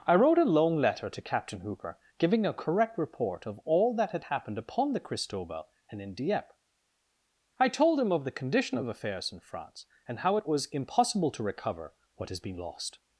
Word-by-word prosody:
I 170 - +8
wrote 310 - +8
a 340 - +7
long 160 - +5
letter 140 - +1
to - - -10
Captain - - -4
Hooper, - - -9 0.2
giving 205 +6 +3
a 175 - 0
correct 225 +7 0
report 160 -4 -3
of 105 -1 -9
all 190 +10 +4
that 220 -4 +1
had 170 - -5
happened 105 0 -5
upon 250 - -1
the 210 - -1
Cristobal 90 - -6 0.2
and 105 - -10
in 100 -1 -11
Dieppe. - - -2 1.1
I 260 0 +6
told 300 +4 +4
him 225 -9 +2
of 160 -5 +1
the 130 - -3
condition 130 - 0
of - - -4
affairs - - -5
in - - -16
France - - -13 0.2
and - - -8
how 185 +3 +3
it 215 - 0
was 145 -3 +1
impossible 165 - +1
to - - -7
recover 100 -2 -5 0.2
what - - -9
has 95 -1 -7
been 90 0 -10
lost. 85 -3 -8
165 Hz, 200 wpm, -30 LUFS, -, 1.1 s, I